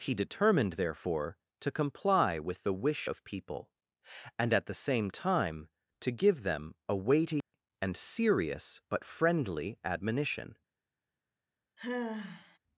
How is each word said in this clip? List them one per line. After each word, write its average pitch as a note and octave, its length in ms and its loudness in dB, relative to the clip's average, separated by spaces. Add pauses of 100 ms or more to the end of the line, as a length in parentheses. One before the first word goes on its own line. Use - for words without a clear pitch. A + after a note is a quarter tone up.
He C3 140 -2
determined, A2+ 580 2
therefore, E2 640 -2 (220)
to - 100 -2
comply C#3+ 720 2
with E2+ 240 -6
the G2+ 100 0
wish B2+ 340 -2
of - 200 -6
people, - 480 -8 (680)
and A#2 140 2
at G2+ 140 4
the G2+ 80 -6
same A2+ 360 0
time F2+ 580 -2 (320)
to B2 120 -2
give D3+ 320 4
them D#2 320 -2 (120)
a G#2+ 60 2
weighty C#3+ 640 2 (220)
and F#2+ 160 -2
serious A#2+ 920 0
but - 140 -2
friendly A2 800 0
admonition. A2 760 -2 (2250)